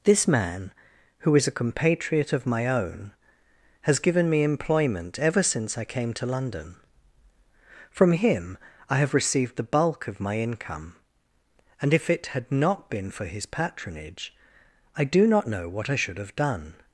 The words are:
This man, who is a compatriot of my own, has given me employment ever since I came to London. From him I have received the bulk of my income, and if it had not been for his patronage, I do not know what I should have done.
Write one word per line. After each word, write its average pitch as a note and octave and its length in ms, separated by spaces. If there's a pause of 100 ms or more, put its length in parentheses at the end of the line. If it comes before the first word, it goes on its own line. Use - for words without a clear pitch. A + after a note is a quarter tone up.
This G3+ 240
man, F#2+ 440 (480)
who D3+ 160
is C#3 120
a A#2 40
compatriot D#3 800
of C3 140
my A#2 180
own, G2+ 460 (720)
has C#3+ 160
given F3 300
me D#3 120
employment C#3+ 800
ever D#3+ 240
since A2 340
I A2+ 80
came A#2+ 280
to - 120
London. A#2 500 (1160)
From F3+ 220
him C3 440 (320)
I C3+ 80
have C#3 160
received B2+ 440
the A#2+ 60
bulk D3+ 440
of G2+ 120
my G2+ 200
income, F2 560 (880)
and C#3+ 120
if D#3+ 160
it E3+ 180
had - 240
not D3+ 380
been G2 220
for - 140
his G2 200
patronage, - 880 (640)
I D3+ 60
do F3+ 240
not G#3+ 220
know F#2 200
what G#2 220
I C#3 60
should F#2+ 220
have G2+ 160
done. F#2+ 420 (180)